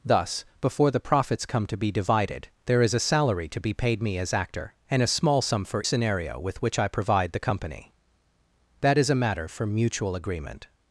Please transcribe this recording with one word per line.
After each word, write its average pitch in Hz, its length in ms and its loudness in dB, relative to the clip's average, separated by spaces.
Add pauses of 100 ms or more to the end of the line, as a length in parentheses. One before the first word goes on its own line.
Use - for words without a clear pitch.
Thus 104 420 0 (160)
before 143 300 2
the 123 80 -2
profits - 460 0
come 110 220 -2
to 110 100 -6
be 104 140 0
divided, 98 560 0 (180)
there 123 160 4
is 117 120 4
a 120 60 2
salary 117 500 2
to - 120 -6
be 107 120 -2
paid 117 280 0
me 104 160 -2
as 92 160 -2
actor, - 400 -4 (160)
and 131 140 2
a 117 40 2
small 143 360 2
sum 104 200 -2
for 104 220 -4
scenario 101 540 -2
with 92 240 -6
which 117 160 0
I 104 80 2
provide 98 460 0
the 101 60 -4
company; - 540 -6 (880)
that 139 160 6
is 143 140 4
a 131 100 4
matter 98 260 0
for - 200 -4
mutual 107 480 0
agreement. 85 520 -6 (240)